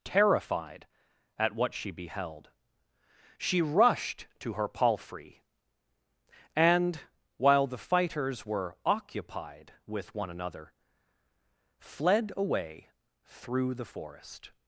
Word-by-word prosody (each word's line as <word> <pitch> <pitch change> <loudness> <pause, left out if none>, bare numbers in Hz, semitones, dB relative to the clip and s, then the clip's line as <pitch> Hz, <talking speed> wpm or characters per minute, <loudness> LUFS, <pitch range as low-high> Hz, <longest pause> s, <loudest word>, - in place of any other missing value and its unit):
Terrified 205 +1 +2 0.5
at 110 -1 +1
what 120 +2 0
she 100 - -5
beheld, 85 -2 -9 0.9
she 180 -1 +2
rushed 185 +10 +3
to - - -5
her - - -1
palfrey, - - -1 1.1
and, 170 0 +5 0.4
while 140 +1 +6
the 125 -1 -8
fighters 150 -8 0
were 95 -5 -4
occupied - - -4
with 105 -4 -7
one 105 -3 -4
another, 85 -3 -9 1.1
fled 205 +7 +1
away 80 - -3 0.4
through 130 +1 -3
the 120 -1 -7
forest. - - -13
130 Hz, 100 wpm, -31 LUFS, -, 1.1 s, while